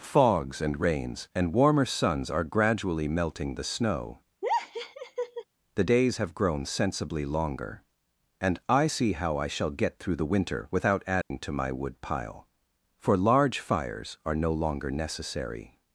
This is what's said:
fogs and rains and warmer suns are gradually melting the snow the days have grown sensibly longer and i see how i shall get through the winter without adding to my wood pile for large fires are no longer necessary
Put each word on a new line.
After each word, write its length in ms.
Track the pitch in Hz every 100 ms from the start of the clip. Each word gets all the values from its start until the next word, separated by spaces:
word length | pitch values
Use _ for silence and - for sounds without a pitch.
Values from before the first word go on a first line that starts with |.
fogs 600 | - 156 123 92 67 -
and 160 | 76 71
rains 520 | 90 73 62 58 -
and 200 | 92 90
warmer 320 | 92 143 151
suns 440 | 131 - 113 71 65
are 140 | 78
gradually 640 | 80 107 107 107 98 80 76
melting 480 | 82 82 - 71
the 80 | 62
snow 560 | - - 113 76 57 60 _ _ 440 906 - 466 480 - 539 - 480 480 - _ _ -
the 80 |
days 360 | 90 120 127 113
have 160 | 95
grown 320 | - 95 73
sensibly 600 | 69 - 98 - 78 80 71
longer 560 | 76 80 67 53 110 _ _ _ _ _ _
and 180 | 95 90 -
i 200 | 131
see 300 | 156 - 117
how 220 | 78 85 73
i 120 | 73
shall 240 | - 80
get 260 | 73 107 _
through 180 | - 82
the 160 | 78
winter 360 | 101 90 62 -
without 320 | 90 104 98 -
adding 320 | 92 - 67
to 120 | -
my 200 | 71 67
wood 280 | 65 67 65
pile 460 | - 71 55 50 _ _ _ _ _ _
for 200 | - 98
large 400 | 101 131 143 -
fires 600 | - 90 64 53 55 -
are 120 | 80 78
no 160 | 82
longer 400 | 80 80 71 69
necessary 880 | 69 80 - - - 60 57 52 _ _